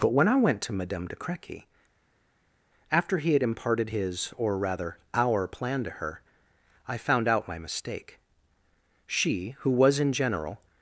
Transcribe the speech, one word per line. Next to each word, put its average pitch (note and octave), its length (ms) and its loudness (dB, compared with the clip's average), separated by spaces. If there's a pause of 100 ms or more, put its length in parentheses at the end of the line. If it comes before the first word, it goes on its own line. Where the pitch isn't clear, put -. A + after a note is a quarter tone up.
"But A2+ 120 2
when C#3+ 140 6
I A#3 80 4
went F3+ 280 2
to A#2 100 -6
Madame F2+ 340 -4
de - 80 -10
Crequy, - 520 -10 (1200)
after E3+ 260 2
he D#3 160 2
had C#3 80 4
imparted A2+ 480 0
his, F#2+ 480 -4
or G#2+ 220 0
rather F2+ 420 -2 (140)
our A2+ 340 2
plan B2+ 380 -4
to F2 60 -8
her, - 320 -8 (640)
I B2 80 -6
found A#2 320 0
out A2 180 2
my E2 100 -8
mistake. - 600 -10 (880)
She, G#2+ 440 -2 (100)
who C3+ 100 2
was C3 300 6
in C#3+ 100 2
general A2 500 -2 (200)